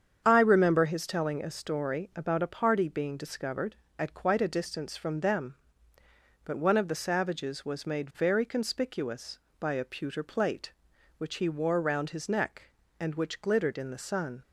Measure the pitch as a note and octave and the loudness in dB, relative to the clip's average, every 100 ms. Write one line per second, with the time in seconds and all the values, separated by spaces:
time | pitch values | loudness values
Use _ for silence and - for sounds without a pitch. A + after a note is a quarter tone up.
0 | _ _ A3+ A#3 A3 F#3+ F3+ E3 D#3+ E3 | _ _ 6 8 8 8 8 6 4 0
1 | - F3 D#3 D3 D#3+ - - D3+ C#3+ C#3 | -4 -2 -2 -2 -6 -8 -4 -2 -2 -4
2 | G3 - E3 E3 E3+ - A3+ A3 E3+ D3 | -6 -6 -2 0 -2 0 2 4 2 -2
3 | C#3+ C#3 D3 - C3+ C3 G3+ - _ - | -4 -6 -10 -8 -6 -4 -6 -8 _ -8
4 | D3+ - F3+ G#3+ G3 E3+ - E3 C#3+ - | -8 -2 0 2 2 0 -4 -8 -8 -6
5 | E3 D#3 F#3+ G#3 C3 C#3 _ _ _ _ | -4 0 0 0 -4 -12 _ _ _ _
6 | _ _ _ _ - C#3+ E3+ G#3+ F#3 D#3 | _ _ _ _ -8 0 2 2 2 -4
7 | - F3+ F#3 E3 C3+ C#3 C#3+ C#3+ D#3+ D3+ | 0 0 0 -4 -6 -6 -8 -6 -4 -4
8 | C#3+ - E3 G3+ A#3+ B3+ A3 - B3+ - | -6 0 2 2 0 -2 -2 -2 -4 -2
9 | B2+ A#2 - - _ _ D#3 C#3 B2+ - | -4 -6 -10 -16 _ _ -2 -2 -4 -6
10 | C#3+ D#3 D3+ - G3 - - _ _ _ | -6 -6 -6 0 0 -2 -12 _ _ _
11 | _ _ D#3 - E3+ D3+ D#3+ F3 D#3 D3 | _ _ -8 -2 -2 0 0 2 2 -2
12 | D3+ D#3+ - G#3+ D#3 - - _ _ _ | -4 -6 -4 -2 -2 -6 -20 _ _ _
13 | E3 D3+ D#3+ - G3 G#3+ D#3+ C3 C3 B2+ | -4 -2 -4 -4 0 2 0 -4 -8 -10
14 | - G3 D3+ B2 _ | -6 -4 -4 -8 _